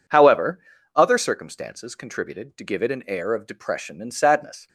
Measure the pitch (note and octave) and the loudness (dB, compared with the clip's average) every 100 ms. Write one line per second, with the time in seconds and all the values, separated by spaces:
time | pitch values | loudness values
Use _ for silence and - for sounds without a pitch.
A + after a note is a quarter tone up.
0 | _ D3+ C#3+ A2 G#2+ F#3 _ _ _ - | _ 6 8 6 -2 -6 _ _ _ 2
1 | F3+ B3 - G#2+ D#2+ - G#1 - A#2+ - | 2 2 0 -6 -8 -16 -16 -14 -18 -16
2 | A#2+ - E2+ D#2+ C3 - G#2+ F#2+ A#2+ C3 | -12 -10 -10 -12 -16 -18 -8 -4 -4 -6
3 | G#2 F#2+ F#2 A2+ - - - - - D#2 | -8 -8 -4 -6 -6 -12 -6 -6 -8 -14
4 | A#2 - D3 D3+ D3 - _ | -12 0 2 2 -2 -20 _